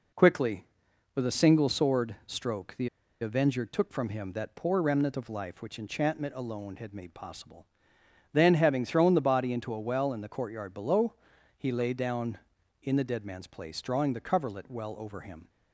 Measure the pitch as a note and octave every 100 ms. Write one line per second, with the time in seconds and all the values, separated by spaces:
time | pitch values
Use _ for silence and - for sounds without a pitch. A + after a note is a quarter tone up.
0 | _ - F3+ - B2 F#2+ _ _ _ _
1 | _ - B2+ - D#3+ D#3 C#3 - C#3+ C3
2 | A#2 G2+ - - B2 G#2 F2+ - B2 _
3 | _ _ A2+ B2 C#3 B2 A2+ - G3+ -
4 | A#2 G#2+ F#2+ G2 A2 - F3 F#3+ D#3 C#3+
5 | C#3+ C3 A#2 G#2+ F#2 - A2 - G#2+ -
6 | D3+ D#3 D3 C3 A#2+ G#2+ G2+ F#2+ A2 G2+
7 | F2+ - F#2 - - E2 _ _ _ _
8 | _ _ _ C#3+ F3 E3 D#3+ C3+ A#2+ E3
9 | F3 F3 C3+ C3 B2 A#2+ B2 A2 G#2+ C3
10 | C#3 A#2 G#2 - A2+ A2 G2+ G2 G#2+ G3
11 | A#3 _ _ _ _ _ C3+ A#2+ B2 B2+
12 | B2+ A#2+ A#2 G#2 _ _ _ _ - C#3
13 | B2 A#2 G2+ F#2 - - E2 - - B2+
14 | D3 A#2 - F#3+ C3+ G2 - A#2+ A2 G#2+
15 | G#2+ G2+ - D#2+ E2 _ _